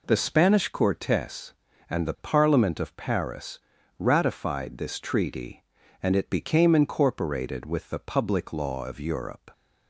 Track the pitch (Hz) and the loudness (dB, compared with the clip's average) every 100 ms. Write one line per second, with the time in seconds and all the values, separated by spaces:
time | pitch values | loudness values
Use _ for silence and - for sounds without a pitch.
0 | - 113 - 156 185 208 - - 107 85 | 2 0 2 4 6 4 0 0 0 0
1 | - 104 58 - - _ _ _ _ 85 | 0 0 -2 -12 -16 _ _ _ _ -2
2 | 78 - - 151 151 139 98 82 80 - | -2 -4 0 2 4 4 2 0 -6 -6
3 | - 107 73 50 - - _ _ _ _ | -4 -2 -2 -8 -12 -16 _ _ _ _
4 | 104 151 151 - - 71 65 60 - - | 2 2 2 -2 -4 -4 -6 -8 -8 -8
5 | - 117 82 64 60 - _ _ _ _ | -2 0 0 -4 -10 -14 _ _ _ _
6 | 95 95 - 90 - 156 170 160 143 - | 0 0 0 -4 2 4 6 6 2 2
7 | 139 - 82 69 65 65 76 80 - 73 | 0 0 -4 -2 -4 -6 -4 -4 -4 -8
8 | - 135 110 92 - 80 71 65 64 65 | -2 -2 0 -2 -2 -6 -4 -4 -8 -6
9 | 76 71 53 - - _ _ _ | -4 -4 -6 -12 -20 _ _ _